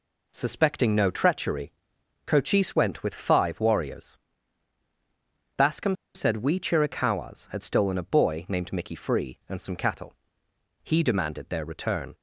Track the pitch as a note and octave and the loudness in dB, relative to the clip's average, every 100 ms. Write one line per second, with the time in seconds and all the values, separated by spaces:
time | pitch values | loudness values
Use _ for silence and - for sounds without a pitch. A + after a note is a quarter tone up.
0 | _ _ _ - B2 - D3+ - A2+ G#2 | _ _ _ -6 -4 2 0 4 2 4
1 | G2 - F#3 - - D2 C#2+ _ _ _ | 2 4 2 2 -4 -4 -6 _ _ _
2 | _ _ - D3 - G3+ F#3+ - G#2+ - | _ _ 0 0 4 2 2 2 0 0
3 | G#2 - - D3 F2 - A2 G2+ C#2+ C2+ | -6 -6 2 4 2 0 2 2 0 -8
4 | - - _ _ _ _ _ _ _ _ | -14 -18 _ _ _ _ _ _ _ _
5 | _ _ _ _ _ - C#3+ - F#3+ F#3+ | _ _ _ _ _ 0 2 2 -2 -2
6 | _ - B2 A2 A#2+ F#3 - D#3+ D3+ - | _ -2 0 0 0 -2 0 2 2 0
7 | B2 F#2+ A#1 - - G#2 - A#2 G2 F#2 | 0 0 -4 -12 -8 -6 0 2 2 0
8 | F2 D3+ G2+ D#2 F2 F#2 F2 F#2 - E2+ | 2 2 2 0 -2 -4 -2 -4 -6 -8
9 | - A#2 C2+ - _ F#2+ - F2+ A#2 - | -2 -2 -2 -10 _ -8 -6 -2 -2 -4
10 | E2 _ _ _ _ _ _ _ - D#3+ | -14 _ _ _ _ _ _ _ -2 0
11 | C3 G2 D#2 D2+ C#2 E2 D#2 D#2 - F#2 | 2 0 -2 -6 -6 -6 -6 -6 -4 -4
12 | C2+ - | -6 -12